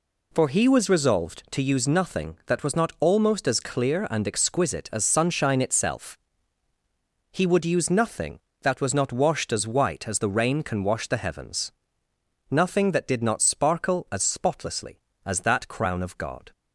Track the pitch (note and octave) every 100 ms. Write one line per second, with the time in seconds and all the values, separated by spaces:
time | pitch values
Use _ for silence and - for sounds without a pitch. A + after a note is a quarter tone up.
0 | _ _ _ - D3+ D#3+ B3 C4+ G3+ F3+
1 | C#3 F#2+ E2+ - - - C3+ C3+ A#2+ E3+
2 | F3 - D2+ E2 - B2 D3 E3 E3 -
3 | D#3+ G#3 G#3+ G#3+ - A2+ - - B2 E3
4 | G#3+ G#2+ G#2 - - - F3 E2 - A2
5 | - - F3 - C#3 C3+ B2+ - E2+ B1+
6 | - - _ _ _ _ _ _ _ _
7 | _ _ _ - F#3 F3 E3 F3 - F#3
8 | A#3 - D2+ - _ _ C#3 C3 C3+ C#3+
9 | C#3 B2 D3 D3 - A2 G#2+ B2 A#2+ D2
10 | - G#2 G#2+ G2+ A#2+ D3 D3 G#2+ F#2+ A2
11 | - B2 F#2 D2+ A#1 - - _ _ _
12 | _ _ _ _ _ C#3 F3+ - G3 D#3+
13 | - B2+ A2+ G#2+ - - C#3+ E3+ - F3+
14 | - G2 - - F3+ - - - - -
15 | _ _ G2 F#2+ - B2 - - G#2 F2+
16 | F#2 - D2 B1+ - _ _